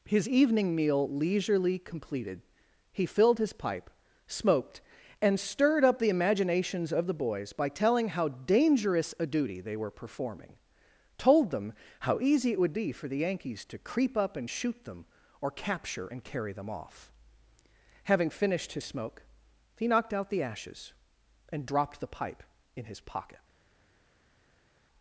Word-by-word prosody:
His 210 0 +2
evening 225 -9 +4
meal 145 -3 +2
leisurely 185 +4 +1
completed, 135 - -8 0.5
he 185 - -1
filled 225 +6 +5
his 215 -2 -1
pipe, - - -6 0.4
smoked, - - +1 0.4
and 200 -2 +4
stirred 285 +9 +3
up 255 -1 +7
the 225 -2 +3
imaginations 180 -2 +1
of 170 +2 0
the 190 - 0
boys 105 - -4
by 140 +7 -1
telling 225 +8 +2
how 170 -2 0
dangerous 185 - +3
a 165 - -1
duty 135 -11 -2
they 110 +1 -7
were 110 -1 -5
performing; - - -10 0.6
told 270 - +7
them 105 +2 -5 0.3
how - - +1
easy 260 -1 +3
it 205 - -2
would 175 -4 +2
be 220 - -2
for 150 - -10
the 135 0 -4
Yankees 165 - -4
to - - -13
creep 250 -1 -2
up 195 -3 0
and 120 - -6
shoot 240 - -4
them 85 -5 -13 0.4
or - - -1
capture 95 - -5
and 125 +2 -12
carry 110 -7 -6
them 100 +2 -10
off. 105 - -12 0.9
Having 175 -5 +3
finished 190 -2 -1
his - - -6
smoke, - - -9 0.6
he 225 - 0
knocked 225 -1 +3
out 195 -1 -3
the 190 -5 -1
ashes 115 -5 -10 0.6
and 145 -3 -6
dropped 145 +2 -1
the - - -6
pipe - - -9 0.3
in - - -11
his - - -13
pocket. - - -11
180 Hz, 155 wpm, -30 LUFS, 140-220 Hz, 0.9 s, up